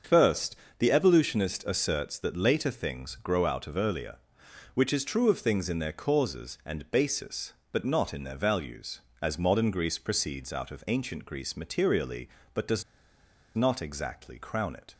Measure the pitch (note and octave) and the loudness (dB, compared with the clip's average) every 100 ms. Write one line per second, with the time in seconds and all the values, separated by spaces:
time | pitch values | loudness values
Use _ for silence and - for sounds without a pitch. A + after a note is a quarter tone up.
0 | - E3+ A2+ D2+ - - - _ C#3 C#3+ | 6 8 8 4 -4 -10 -20 _ 4 6
1 | F#3 E3+ D3 A2 F#2+ - - F#2+ - D2+ | 8 6 6 0 0 -2 -4 -2 0 -2
2 | C#2+ - - E2 G#2 D3+ C#3 - D#2+ B1+ | -2 -4 -4 2 2 2 -2 -4 -6 -6
3 | C2 - - F2+ E2 C2+ D2+ D#2 G#2+ D#2+ | -12 -10 0 2 2 -2 -4 -2 -2 -2
4 | A1 - _ _ - - - - C3 C#3+ | -8 -14 _ _ -20 -20 -6 0 2 2
5 | C#3 A3 A#3+ E3 A#2 G#2 F2 E2 D#2 - | 0 2 4 4 2 0 0 -2 -4 -4
6 | - D3 A#2+ B1+ A#1+ - - D#2 C#2+ B2+ | 2 2 2 -4 -12 -14 -8 -8 0 0
7 | C#3+ - - - - _ _ A2 B2 D3+ | 0 -4 -8 -10 -12 _ _ -4 0 0
8 | G2+ C#2+ C2+ C#2 G#2 G2+ C2+ A#1 G#1+ - | 0 -4 -8 -2 0 0 -2 -12 -14 -14
9 | _ _ D#2+ D2 F2+ G#2 A2+ F#2 E2 - | _ _ -4 0 2 4 2 0 -2 -2
10 | - G#2 - C2+ C2 C#2 B1+ C#2+ - B2+ | -4 -2 -2 -6 -6 -8 -8 -8 -4 -4
11 | B2+ E2+ - C#2+ C2 - E2+ - F#3 G2+ | -4 -10 -8 -8 -8 -8 -6 -2 2 2
12 | C2 B1 B1+ - _ - - A2 - _ | 0 -8 -10 -18 _ -6 -2 -4 -4 _
13 | _ _ _ _ _ A2+ B2+ B2 D#2 C#2+ | _ _ _ _ _ 0 0 0 -6 -6
14 | C2+ - - B1 - A2 F#2+ A#1 - | -6 -8 -16 -16 -6 -4 -4 -6 -16